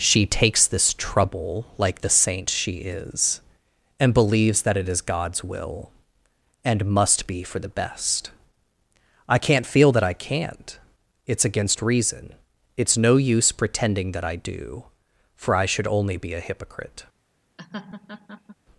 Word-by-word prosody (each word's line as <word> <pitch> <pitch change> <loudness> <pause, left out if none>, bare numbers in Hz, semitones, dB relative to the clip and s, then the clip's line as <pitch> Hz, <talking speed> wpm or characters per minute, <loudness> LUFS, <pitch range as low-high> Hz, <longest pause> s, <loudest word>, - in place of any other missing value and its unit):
She 110 -3 +5
takes 100 +4 +5
this - - +3
trouble - - -3
like - - -2
the - - -4
saint 95 0 +4
she - - -1
is, 90 0 -2 0.6
and 125 -3 +3
believes 110 -2 +3
that 105 -2 0
it 95 -2 -3
is 90 -1 0
God's 85 0 -5
will, - - -11 0.7
and 105 -4 -1
must 100 0 +3
be 90 -2 -8
for 90 +1 -9
the 100 +1 -11
best. 100 - -3 1.0
I 125 - +5
can't 130 -1 +2
feel 145 0 +6
that 115 -6 +2
I 90 - -1
can't! 90 - -8 0.5
It's - - +1
against 100 0 -1
reason. 120 0 -1 0.4
It's - - +3
no 115 +3 +5
use 120 -4 +4
pretending 100 -4 -3
that 85 -2 -8
I 85 -1 -5
do, - - -12 0.5
for - - -3
I 95 +1 +2
should 105 +3 -1
only 100 -3 -2
be 85 0 -10
a 85 - -7
hypocrite." - - -13
100 Hz, 145 wpm, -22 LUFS, 90-115 Hz, 1.0 s, feel